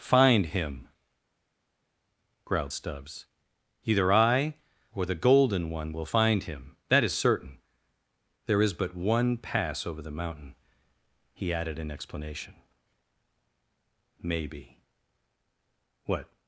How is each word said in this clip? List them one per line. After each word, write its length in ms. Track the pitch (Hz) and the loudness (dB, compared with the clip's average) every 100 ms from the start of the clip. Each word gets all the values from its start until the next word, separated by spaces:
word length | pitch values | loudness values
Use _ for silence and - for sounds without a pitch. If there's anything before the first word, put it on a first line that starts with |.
"Find 460 | - 127 135 113 80 | 4 6 6 6 2
him," 420 | 92 78 65 - _ _ _ _ _ _ _ _ _ _ _ _ _ _ _ | -2 -4 -6 -14 _ _ _ _ _ _ _ _ _ _ _ _ _ _ _
growled 280 | - 87 69 | -2 -2 -2
Stubbs. 560 | - - 71 67 - - _ _ _ _ _ 113 | -6 -8 -8 -12 -18 -20 _ _ _ _ _ 0
"Either 260 | 101 92 | 2 4
I 460 | 101 113 127 151 - _ _ _ | 4 4 2 -2 -8 _ _ _
or 140 | 98 90 | -6 -4
the 80 | |
Golden 560 | 82 123 139 131 95 82 | 2 6 6 6 0 -2
One 240 | 82 78 | -4 -6
will 200 | 80 78 | -6 -2
find 340 | 113 110 104 | 2 2 2
him, 340 | - 71 67 _ _ | -2 -12 -14 _ _
that 160 | 139 | 2
is 100 | 113 | 2
certain. 460 | - 127 110 69 65 _ _ _ _ _ _ _ _ | 0 2 2 -4 -20 _ _ _ _ _ _ _ _
There 160 | - 104 | 0 2
is 120 | 107 | 2
but 220 | 87 90 | 0 -6
one 420 | 90 92 113 123 120 | -2 0 2 2 -2
pass 480 | - 117 82 76 | -6 -6 -6 -6
over 160 | 90 80 | -8 -8
the 80 | 76 | -8
mountain," 460 | 76 85 76 71 - _ _ _ _ _ _ _ | -6 -8 -8 -16 -20 _ _ _ _ _ _ _
he 200 | _ 90 | _ -4
added 260 | 82 80 78 | -4 -6 -8
in 120 | 78 | -8
explanation. 640 | 73 - 76 76 76 - - _ _ _ _ _ _ _ _ _ _ _ _ _ _ _ _ | -10 -10 -10 -10 -10 -14 -20 _ _ _ _ _ _ _ _ _ _ _ _ _ _ _ _
"Maybe. 580 | 87 82 76 73 - _ _ _ _ _ _ _ _ _ _ _ _ _ | -4 -4 -4 -10 -16 _ _ _ _ _ _ _ _ _ _ _ _ _
What 260 | - 82 67 _ | -4 -4 -4 _